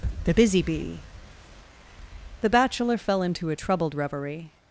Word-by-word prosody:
"The 170 - +2
busy 195 -1 +5
bee." 90 - -6 1.4
The 220 - +1
bachelor 240 -1 +3
fell 195 -2 -1
into 175 -2 -3
a 155 - -3
troubled 165 -2 -2
reverie. 145 +2 -6
170 Hz, 130 wpm, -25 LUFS, 150-205 Hz, 1.4 s, busy